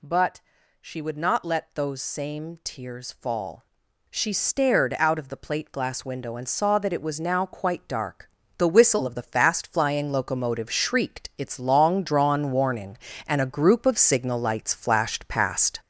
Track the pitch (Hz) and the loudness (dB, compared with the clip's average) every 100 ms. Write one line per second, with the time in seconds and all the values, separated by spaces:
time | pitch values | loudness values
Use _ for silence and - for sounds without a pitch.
0 | 143 175 180 - _ _ _ _ - 165 | 0 0 0 -2 _ _ _ _ -12 -6
1 | 151 147 170 226 170 160 - - 143 135 | -6 -2 -2 -2 0 -4 -2 -4 -4 -4
2 | - - 143 151 160 170 - - 127 123 | -8 -6 -6 -6 -8 -10 -12 -10 -12 -10
3 | 123 - 131 117 95 - _ _ _ _ | -14 -10 -4 -4 -6 -10 _ _ _ _
4 | _ - 214 196 - - 269 196 131 131 | _ -6 -4 -4 -4 0 4 4 2 2
5 | 160 160 131 139 - 151 - - 127 127 | 2 0 -6 -14 -6 -6 -6 -4 -4 -4
6 | 135 131 120 117 127 - 208 208 202 180 | -8 -6 -6 -8 -8 -2 2 2 0 -2
7 | 156 147 165 180 190 - 180 180 - 120 | -4 -4 -2 -2 -2 -4 -4 -4 -4 -4
8 | 98 - - _ _ - 175 185 240 - | -4 -8 -20 _ _ 0 4 6 6 4
9 | 127 117 - 123 143 175 - 165 143 147 | -2 -6 -4 2 4 2 -4 0 2 0
10 | 147 139 127 127 123 117 113 - - 254 | 0 -2 -2 -2 0 -2 -4 -4 0 0
11 | 190 - - - 135 - 127 139 160 190 | -2 -8 -18 -10 -10 -6 2 4 6 2
12 | 165 147 143 143 143 131 135 117 98 98 | 0 2 2 2 0 0 0 -2 -8 -14
13 | - - - 143 131 147 160 233 262 240 | -18 -16 -2 0 0 4 6 6 4 2
14 | - 131 127 123 117 110 - - - 110 | 2 2 0 -2 0 -2 -4 -6 2 2
15 | 113 - - 113 98 92 - - | 2 -6 -4 0 0 0 -2 -2